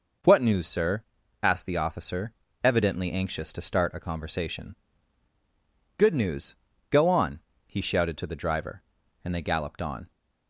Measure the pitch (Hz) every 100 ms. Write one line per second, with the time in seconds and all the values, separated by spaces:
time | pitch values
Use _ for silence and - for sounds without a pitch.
0 | _ _ 170 180 120 98 82 - 82 104
1 | _ _ _ _ 101 87 - 85 80 82
2 | - 90 110 _ _ _ 127 117 98 -
3 | 92 90 92 - 80 - - 95 87 82
4 | - 80 78 - 82 - - - _ _
5 | _ _ _ _ _ _ _ _ _ -
6 | 214 160 98 71 - - _ _ _ 143
7 | 170 175 82 71 _ _ _ 104 - 92
8 | 85 78 82 78 85 80 - - _ _
9 | _ _ 87 87 82 82 73 - 80 60
10 | - _ _ _